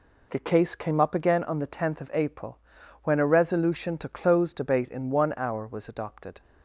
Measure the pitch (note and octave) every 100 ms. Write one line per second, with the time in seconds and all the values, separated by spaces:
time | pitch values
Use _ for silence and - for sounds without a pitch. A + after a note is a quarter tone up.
0 | _ _ _ C3+ - E3 F3 - - D3+
1 | D3+ F3 F3 E3+ - D#3 C#3+ - D#3+ D3+
2 | C3+ - D3 - A2+ - _ - - -
3 | - D3 D3 E3 E3 E3+ E3 E3 F3 E3
4 | D3+ - F3+ F3 F3 - C3+ C3 B2 C3
5 | C3 C#3 D3+ - B2 A2 A2 A2 - A2+
6 | G#2+ - G2 - _ _